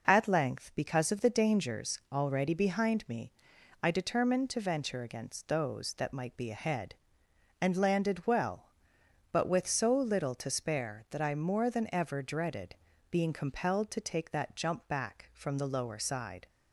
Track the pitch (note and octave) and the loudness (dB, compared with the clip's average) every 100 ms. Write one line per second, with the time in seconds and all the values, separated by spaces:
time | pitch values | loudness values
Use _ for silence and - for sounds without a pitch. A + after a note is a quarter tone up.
0 | - G3+ A3 F3+ C3 C3 - - D3 D#3+ | 8 6 6 4 2 -2 -8 -6 0 2
1 | D#3+ G3+ B3 A3+ A3 G#3+ C3 A2 - - | 2 2 4 4 4 2 0 -6 -6 -8
2 | _ C#3 C#3+ C3+ C#3 E3 G3+ F3 A3+ A3 | _ -2 0 0 0 2 0 2 0 0
3 | - A#2 - _ _ - - - E3 F3 | -2 -8 -10 _ _ -20 -20 -2 0 0
4 | - A#3+ B3 B3+ C4 A#3+ G3 D#3 C#3+ B2+ | -2 0 2 2 0 -2 -2 -2 -4 -6
5 | A#2+ A#2 A#2+ - - D#3 C#3 G#2+ A2 - | -8 -10 -10 -12 -2 0 0 -4 -8 -4
6 | C#3 C#3 B2 - A#2+ G#2 D#3+ C3 F#2+ - | -6 -4 -8 -6 -8 -4 -4 -4 -6 -14
7 | _ _ _ _ _ _ F3+ F3+ G3 G3 | _ _ _ _ _ _ 0 4 4 4
8 | G3+ F3+ A3+ A#3 A#2+ F2+ - _ _ _ | 2 0 2 2 0 -4 -16 _ _ _
9 | _ _ _ E3+ - F3+ - - A3+ C4+ | _ _ _ 0 4 2 2 2 4 4
10 | B3 G3+ C#3+ B2 C#3 - - D3+ A#2 G#2+ | 2 0 0 -4 -4 -4 0 -2 -2 -10
11 | A2+ D3+ D3+ D3 E3 G3+ A#3+ A#3 A3 F3+ | -10 -4 -2 0 0 2 2 0 -2 -2
12 | E3 C#3+ C3+ D3 E3+ A#2 F2+ - _ _ | -2 -4 -4 -2 -2 -4 -10 -14 _ _
13 | _ F3 E3 D3+ C#3+ - F3+ G3 G#3+ - | _ 0 0 0 -4 -2 0 0 -2 -4
14 | - E3 - D3+ C3+ - E3 E3+ _ C#3+ | -4 -4 -2 -4 -6 -4 -2 -2 _ -4
15 | A2+ - - - D3+ C#3 C#3 C3 A#2+ G#2+ | -4 -10 -20 -10 -4 -2 0 -2 -2 -4
16 | - C3 A2 F#2 - _ _ | -4 -4 -6 -10 -16 _ _